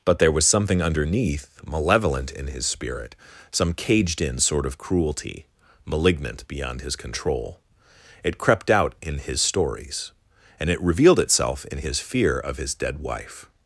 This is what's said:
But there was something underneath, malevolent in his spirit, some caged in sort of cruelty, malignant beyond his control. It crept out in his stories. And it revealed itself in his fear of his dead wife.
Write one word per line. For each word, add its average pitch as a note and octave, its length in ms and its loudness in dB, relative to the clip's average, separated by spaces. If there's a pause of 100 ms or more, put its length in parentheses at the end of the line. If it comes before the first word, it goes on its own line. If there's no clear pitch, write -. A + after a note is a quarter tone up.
But F2 160 4
there D#2+ 120 6
was D2+ 160 2
something G#2 340 2
underneath, D#2+ 840 -2
malevolent D#2+ 640 0
in C#2 160 -10
his B1+ 180 -6
spirit, B1 500 -8 (360)
some E2+ 220 2
caged F#2 480 2
in C2 180 -2
sort C#2+ 260 2
of C2+ 120 -6
cruelty, - 680 -2 (380)
malignant D#2 640 0
beyond B1+ 320 -6
his C#2 160 -6
control. A#1+ 640 -6 (640)
It F2 140 -2
crept - 320 2
out F#2+ 320 2
in D2 160 -6
his C2 240 -4
stories. - 720 -4 (460)
And D#2 120 -2
it E2 120 -2
revealed F#2+ 380 6
itself C2+ 460 0
in - 140 -8
his C#2+ 220 -4
fear E2 400 0
of C#2 180 -6
his - 160 -6
dead C2+ 260 -6
wife. A#1+ 480 -10 (200)